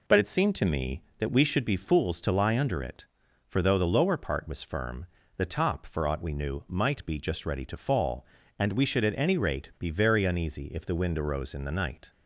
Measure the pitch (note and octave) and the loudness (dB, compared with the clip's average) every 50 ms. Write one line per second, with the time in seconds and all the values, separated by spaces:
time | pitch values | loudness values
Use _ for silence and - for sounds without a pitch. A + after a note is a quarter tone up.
0 | _ _ G#3+ G3+ G3+ - - F3+ F#3+ G#3 F#3+ - A2+ F2+ D2+ C2+ C2 C2 C2 E2 | _ _ 6 6 6 4 2 2 2 2 2 2 2 2 2 0 -2 -4 -6 -6
1 | _ _ _ _ A2 - - B2+ D3+ D3+ - D3 A#2 - G2 F2+ - - F3 F3 | _ _ _ _ -4 2 4 4 4 4 2 -2 0 0 -2 -2 2 2 2 4
2 | A#2+ F2+ E2 - - A2 F#2 G2 G2+ A2 A2+ B2 C#3+ - F#2 D2 B1+ C2+ - - | 4 2 -4 -2 -2 0 2 2 2 2 2 0 0 -2 -2 -4 -6 -8 -10 -14
3 | - _ _ _ _ _ _ _ _ _ - F#2+ E2 F#2+ G2 F#2+ F2+ E2+ F#2 A#2+ | -20 _ _ _ _ _ _ _ _ _ -2 2 4 4 4 4 2 2 4 2
4 | E3+ G3 F3+ - - - D#2 D2+ - - D2 - - - - C#2+ B1+ A#1+ B1 C2 | 2 2 0 -4 -2 -4 -4 -4 -4 -6 -8 -8 -8 -6 -6 -6 -6 -6 -8 -10
5 | F2 - _ _ _ _ _ - F#2 - - D3 D#3+ D3 F#2 - - - - - | -12 -14 _ _ _ _ _ -4 -4 -2 0 0 0 0 -2 -4 -10 -6 -4 -2
6 | D#2 D2 D#2 - E2+ E2 D2 C#2+ D2 C#2 C2+ D2 - - F2+ F2+ G#2+ C3+ D3 - | 0 0 0 -2 -2 -4 -2 -2 -2 -2 -4 -6 -6 -6 -2 0 0 0 -2 -4
7 | - - D#2+ D2 - - D#2 - - D#2+ D2 C2+ C2 - - - - - C#3 B2 | -6 -6 -6 -4 -2 -4 -4 -2 -4 -4 -4 -4 -6 -10 -10 -8 -2 0 0 0
8 | F2 C2 B1 B1+ - _ - _ _ _ _ - G2+ G#2 F#2+ A#2 C#3 - - B2+ | 0 -2 -4 -6 -12 _ -20 _ _ _ _ -2 -2 0 2 2 0 2 2 2
9 | G#2+ G#2+ G2+ - C#3 F3+ F#3+ E3+ A2 D#2+ C#2 C2+ - - - _ F2+ E2+ D#2 F2+ | 2 2 0 0 0 0 2 2 2 0 0 -2 -6 -12 -12 _ -6 -4 0 2
10 | G#2+ A2+ A2 G#2+ G2 F#2 F2 F2 E2 D#2 D2 D2 C#2+ - - D#2+ - - F2+ E2+ | 4 4 4 4 2 2 0 0 -2 -2 -4 -6 -10 -6 -8 -8 -4 -4 -2 0
11 | F#2 F2 E2 D#2 D2 D2 C#2+ C#2 C2 B1+ - C#2 C#2 C#2 D2+ F#2+ F#2 C2 - - | 0 0 0 -2 -2 -2 -2 -2 -4 -6 -6 -6 -6 -4 -2 -2 -4 -4 -6 -10
12 | - - _ _ _ | -18 -20 _ _ _